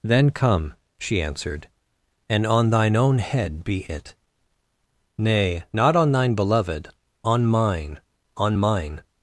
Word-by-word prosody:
"Then 125 +6 +4
come," 110 - 0 0.2
she - - -2
answered, 75 0 -7 0.6
"and 105 -1 +1
on 115 +1 +3
thine 110 -1 +3
own 130 +2 +3
head 90 - -4
be 95 -1 -5
it. 80 -3 -12 1.0
Nay, 100 -6 0
not 140 +9 +3
on 165 -4 +4
thine 130 -2 +2
beloved, 100 -6 -1 0.3
on 115 +1 +2
mine, 100 -10 -1 0.4
on 105 +1 0
mine." 100 -7 -2
110 Hz, 130 wpm, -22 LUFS, 90-115 Hz, 1.0 s, Then